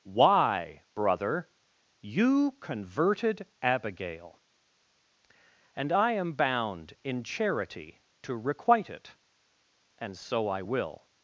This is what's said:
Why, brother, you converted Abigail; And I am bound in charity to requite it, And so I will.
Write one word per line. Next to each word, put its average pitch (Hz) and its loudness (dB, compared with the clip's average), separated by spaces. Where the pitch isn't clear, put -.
Why, 104 4
brother, 104 0
you 262 2
converted 160 -2
Abigail; 90 -4
And 143 -4
I 208 4
am 180 -2
bound 117 -2
in 127 -4
charity 110 -4
to - -6
requite 147 2
it, - -16
And 98 -8
so 113 -2
I 95 -4
will. 95 -4